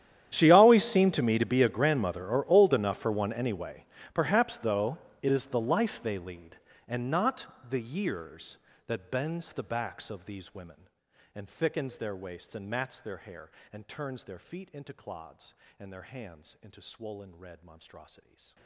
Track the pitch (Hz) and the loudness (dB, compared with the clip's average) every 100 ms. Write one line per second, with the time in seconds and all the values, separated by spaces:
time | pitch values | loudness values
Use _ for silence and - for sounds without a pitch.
0 | _ _ _ - 160 180 226 226 - 185 | _ _ _ 4 10 12 12 8 6 4
1 | 190 160 120 110 107 127 120 107 147 143 | 4 4 2 2 2 4 4 4 0 2
2 | 92 90 92 127 - 190 196 127 101 95 | 0 -4 -2 -2 6 6 8 4 2 -2
3 | 117 104 101 117 123 92 82 67 - - | -2 0 -2 -2 -4 -4 -8 -12 -20 -20
4 | - - 139 208 233 - 113 101 110 160 | -6 -2 2 2 0 -2 -2 0 0 -4
5 | - _ 139 135 - 123 113 180 233 - | -16 _ 0 0 0 -2 0 0 0 -4
6 | 117 98 87 87 82 - _ - - 120 | -6 -6 -8 -14 -18 -20 _ -20 -8 -6
7 | 123 160 233 262 - - 120 127 113 165 | -2 0 -2 -4 -18 -20 -6 -6 -6 -6
8 | 202 92 80 78 - - _ _ - 113 | -4 -6 -10 -16 -18 -18 _ _ -8 -8
9 | - 131 151 170 - - 104 117 110 - | -4 -4 -4 -6 -8 -10 -6 -6 -6 -10
10 | - 101 - 98 87 98 87 78 92 _ | -14 -12 -10 -12 -12 -16 -18 -20 -20 _
11 | _ _ _ 104 101 - 160 156 135 - | _ _ _ -14 -14 -4 -2 -2 -6 -6
12 | 110 95 92 87 - 113 101 120 131 - | -8 -8 -10 -12 -12 -12 -6 -6 -6 -10
13 | 110 92 - 85 78 - - 107 110 - | -12 -12 -12 -16 -18 -20 -18 -18 -16 -10
14 | 143 127 - 90 - 180 190 143 143 - | -8 -10 -12 -16 -14 -14 -14 -16 -16 -16
15 | - 87 80 67 - _ - _ 101 92 | -14 -14 -14 -20 -20 _ -20 _ -16 -14
16 | 87 131 101 78 - - - 95 - - | -14 -14 -14 -18 -20 -20 -20 -18 -18 -14
17 | 110 101 98 85 90 82 85 80 - 82 | -12 -12 -14 -18 -18 -18 -20 -20 -20 -20
18 | 78 - _ _ - _ | -20 -20 _ _ -20 _